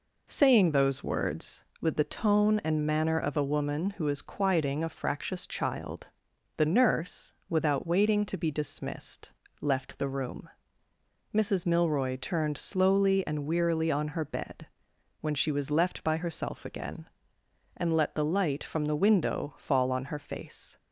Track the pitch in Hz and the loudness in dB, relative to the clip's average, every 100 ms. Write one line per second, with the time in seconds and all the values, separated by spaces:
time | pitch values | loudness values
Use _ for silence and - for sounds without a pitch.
0 | _ _ _ - 269 233 180 143 135 135 | _ _ _ 4 6 8 6 4 2 0
1 | - - 92 165 - - _ _ 165 165 | -2 0 0 -2 -8 -12 _ _ -2 0
2 | 147 - 214 208 208 214 160 156 151 156 | -2 0 2 4 2 0 0 0 0 0
3 | 156 160 151 143 139 147 147 147 185 - | 0 0 0 -2 0 0 0 -2 -4 -2
4 | 151 143 - - 196 180 143 143 165 - | -2 -2 -8 -2 0 2 0 -2 -4 -2
5 | 139 143 - 185 - - 135 131 - - | -4 -4 -6 -8 -8 -4 -4 -4 -6 -10
6 | - _ _ _ _ - 156 196 233 131 | -12 _ _ _ _ -2 2 4 2 2
7 | 175 - - _ _ 165 151 143 165 180 | -4 -10 -14 _ _ 0 0 -2 0 2
8 | 208 208 208 165 156 147 147 - 135 - | 2 2 -2 -2 -2 -2 -6 -6 -6 -6
9 | - - - _ _ _ 147 131 - - | -12 -16 -18 _ _ _ 0 0 -2 -6
10 | 139 135 127 - 160 _ _ _ _ _ | -4 -2 -6 -8 -14 _ _ _ _ _
11 | _ _ _ 208 214 190 175 170 170 147 | _ _ _ -2 2 0 2 2 4 2
12 | 131 131 - 170 151 151 - 185 190 196 | 0 -4 -2 0 0 -2 -2 2 4 4
13 | 196 190 165 151 143 170 170 160 160 143 | 4 2 0 -2 0 0 2 2 2 0
14 | 151 165 151 - - - 160 _ _ _ | 0 -2 -2 -4 -6 -10 -16 _ _ _
15 | _ _ 156 151 - 143 135 147 180 - | _ _ -4 0 0 0 2 2 2 0
16 | - 156 170 - 123 - - - - 110 | -2 -2 -2 -4 -4 -6 -10 -6 -6 -8
17 | 160 _ _ _ _ _ _ - 170 160 | -12 _ _ _ _ _ _ -4 0 2
18 | 151 - 151 190 175 139 - 156 151 151 | 0 0 0 0 0 -2 -4 -2 0 2
19 | 202 202 127 - 147 - - 135 127 127 | 4 4 2 -2 -6 -10 0 2 2 0
20 | 131 147 - - 147 - - - _ | -4 -8 -6 -8 -8 -12 -14 -16 _